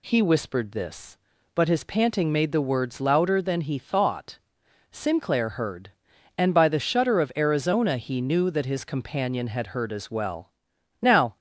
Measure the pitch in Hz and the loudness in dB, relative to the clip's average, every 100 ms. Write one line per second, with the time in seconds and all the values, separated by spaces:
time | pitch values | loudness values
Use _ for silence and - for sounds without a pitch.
0 | - 233 190 160 - 127 107 107 85 - | 2 2 4 2 2 -4 -4 -6 -6 -10
1 | - - _ _ _ - 165 165 - 214 | -20 -20 _ _ _ 0 2 0 0 0
2 | 233 208 160 151 156 156 135 131 127 - | 0 0 0 0 0 0 0 0 -2 -2
3 | 135 147 175 190 185 170 147 139 - 196 | 2 2 2 0 0 -4 -2 -6 -2 0
4 | 180 87 - - _ _ _ _ _ - | 0 -2 -12 -20 _ _ _ _ _ -6
5 | 294 320 - 131 113 113 110 90 95 _ | -2 -2 0 -2 -2 -4 -6 -6 -16 _
6 | _ _ _ - 180 170 160 147 - 247 | _ _ _ 0 4 6 6 4 0 0
7 | 247 202 147 - 151 147 151 214 220 127 | 2 2 0 0 0 2 0 0 0 -2
8 | - 127 131 170 180 151 131 135 - 135 | -2 -4 0 0 0 -2 -2 -6 -4 -6
9 | - 143 127 127 120 117 113 127 113 104 | -4 -4 -2 -2 -4 -4 -4 -4 -4 -6
10 | - 110 104 85 - _ _ _ _ _ | -6 -4 -4 -4 -12 _ _ _ _ _
11 | 247 202 120 - | 4 6 4 -2